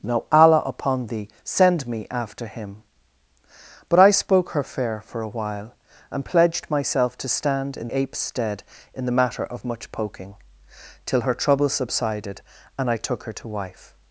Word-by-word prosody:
Now 120 +1 -1
Allah 160 0 +8
upon 130 -3 -2
thee, 105 -1 -7
send 180 -8 +3
me 115 -3 -6
after 120 -1 -6
him!' 105 -1 -11 1.1
But 170 - +5
I 195 +2 +11
spoke 190 -2 +3
her 145 -3 0
fair 115 -5 -4
for 115 +2 -8
a 110 - -5
while 105 0 -7 0.3
and 140 - -6
pledged 170 -2 +2
myself 140 -4 0
to 130 - -6
stand 135 +1 -1
in 115 - -7
ape's 135 0 -2
stead 110 -5 -3 0.3
in 130 - -6
the 125 - -1
matter 125 -1 +1
of 125 +1 -11
much 120 -2 -7
poking, 100 -2 -7 0.7
till 125 - +1
her 125 +1 0
trouble 145 +2 +2
subsided 110 -6 -2 0.4
and 135 -2 -1
I 115 - +1
took 125 +2 -4
her 110 - -8
to - - -11
wife. 100 -4 -9
125 Hz, 170 wpm, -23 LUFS, 110-140 Hz, 1.1 s, I